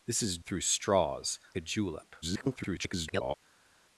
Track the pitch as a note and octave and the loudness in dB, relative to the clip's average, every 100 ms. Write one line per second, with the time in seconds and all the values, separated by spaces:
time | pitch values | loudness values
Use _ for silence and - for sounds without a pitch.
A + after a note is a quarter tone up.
0 | - A2+ G#2+ F2 - F#2 - - - G2 | 0 0 2 -2 -2 -2 0 0 6 6
1 | D2+ C2 - - - F#2+ E2 A2 G2 D#2 | 6 0 -4 -6 -6 -8 -4 -2 -2 -4
2 | - - E2 G2 C3+ - G2+ E2+ - F2+ | -12 -10 -6 -2 -2 -2 -4 -2 -2 -2
3 | D#2+ F#2+ C2 C#2+ _ _ _ - _ | -2 -2 -2 -6 _ _ _ -20 _